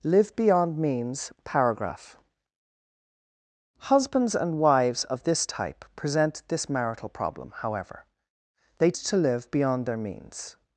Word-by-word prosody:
Live 200 +7 +4
Beyond 175 -8 +3
Means 130 -3 -2
paragraph - - -1 1.6
Husbands 265 -4 +3
and 165 -3 -1
wives 130 -6 +4
of 130 -1 -7
this 165 0 +3
type - - -6
present 155 +1 0
this 165 -2 -3
marital 120 -4 -3
problem - - -7
however: - - -7 0.7
they 165 +2 +5
to 205 - -3
live 125 -9 +1
beyond 130 -4 +1
their 120 -2 -3
means. 105 -5 -10
155 Hz, 115 wpm, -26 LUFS, 125-175 Hz, 1.6 s, they